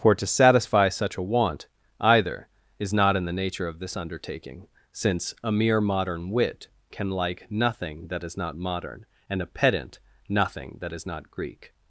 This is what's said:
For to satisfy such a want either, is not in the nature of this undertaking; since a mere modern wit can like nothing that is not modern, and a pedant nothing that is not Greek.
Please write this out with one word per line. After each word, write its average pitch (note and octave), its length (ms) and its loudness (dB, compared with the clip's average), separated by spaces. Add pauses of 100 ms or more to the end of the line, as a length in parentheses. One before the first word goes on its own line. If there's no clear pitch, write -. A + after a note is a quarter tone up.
For G#2+ 140 8
to G2+ 100 -6
satisfy A2+ 640 4
such - 260 -4
a F#2+ 60 -6
want G2 460 -2 (320)
either, G#2 480 4 (320)
is G2 120 -4
not G2+ 240 4
in F#2 100 0
the E2+ 60 -4
nature F#2 360 -4
of E2 100 -8
this F2 180 -10
undertaking; E2 720 -10 (260)
since - 520 -2
a A#2 80 -2
mere A2 280 2
modern F#2+ 520 -2
wit A2+ 380 -2 (200)
can G2 220 -6
like F2+ 400 -4
nothing F2+ 560 -4
that E2+ 160 -6
is E2+ 120 -10
not E2 220 -6
modern, F2 480 -8 (240)
and F#2+ 140 -2
a - 20 -2
pedant F#2 540 -2 (280)
nothing F#2+ 540 -2
that F2 100 -6
is E2 140 -10
not D#2+ 240 -8
Greek. - 440 -10 (160)